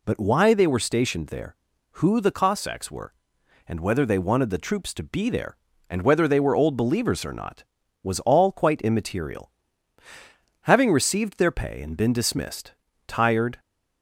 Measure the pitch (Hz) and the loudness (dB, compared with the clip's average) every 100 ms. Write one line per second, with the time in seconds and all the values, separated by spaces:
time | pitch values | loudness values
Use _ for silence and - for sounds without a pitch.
0 | - 107 101 135 214 208 175 127 - 117 | -4 -2 0 4 4 4 4 2 0 -2
1 | 127 85 76 62 - _ _ _ _ - | -2 -4 -8 -10 -12 _ _ _ _ -2
2 | 160 233 196 - 190 202 - - - 65 | 0 2 0 0 -2 0 -6 -8 -10 -12
3 | - _ _ _ _ _ - 82 90 117 | -14 _ _ _ _ _ -10 -4 0 0
4 | 127 95 90 123 123 90 - 208 - - | 2 0 2 0 0 -4 -4 -6 -6 -12
5 | 73 - 226 110 57 - _ _ _ 92 | -8 -4 -2 -4 -8 -14 _ _ _ -2
6 | 101 151 160 143 139 104 156 127 120 196 | 2 2 4 2 2 2 2 2 0 0
7 | 220 92 76 57 50 - - _ _ _ | 0 -4 -6 -10 -12 -14 -20 _ _ _
8 | 95 90 - 147 190 - 160 156 110 110 | -6 -4 2 4 4 2 0 2 0 0
9 | - 95 76 50 - _ _ _ _ _ | -2 -8 -8 -10 -16 _ _ _ _ _
10 | - - - _ _ _ - 220 262 143 | -20 -20 -20 _ _ _ 4 6 6 4
11 | - 196 220 - 175 - 55 58 76 80 | 2 -2 -4 0 0 0 -8 -8 -10 0
12 | 113 120 117 - 65 - - _ _ _ | 0 2 -2 -4 -8 -12 -16 _ _ _
13 | - - 117 113 120 127 _ _ _ _ | -10 0 2 2 -2 -6 _ _ _ _